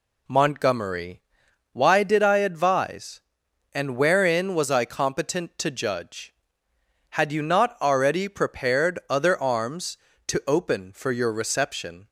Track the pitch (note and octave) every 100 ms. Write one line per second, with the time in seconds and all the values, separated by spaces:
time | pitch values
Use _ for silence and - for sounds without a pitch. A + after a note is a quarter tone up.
0 | _ _ - C3+ D3 C#3 C3 B2 G2 F2+
1 | F2 F2 _ _ _ _ _ A#2+ D3 F#3+
2 | G3 G#3 G3+ G3+ G3+ D#3+ F3+ F#3 F#2 F#2
3 | - - _ _ _ _ _ C#3 C#3+ B2
4 | D3 F#3+ F#3 E3 F#3+ F3 C#3 C3 A#2+ -
5 | C3+ C3+ D#3 F3+ E3+ - E3+ B2+ A2+ F2+
6 | F2 - - _ _ _ _ _ _ _
7 | _ - D#3 D3+ D3+ F3+ A#3+ - C#3+ C3+
8 | C#3 E3 G3 - D3+ - B2+ C3 E3+ F3
9 | _ C3+ E3+ F#3 C3+ A#2 A2+ E3 - -
10 | _ _ - C3 - D#3 F3+ A2 F#2 -
11 | C3+ A#2+ A#2+ A2 A2 - C#3 - E2+ E2+
12 | G2+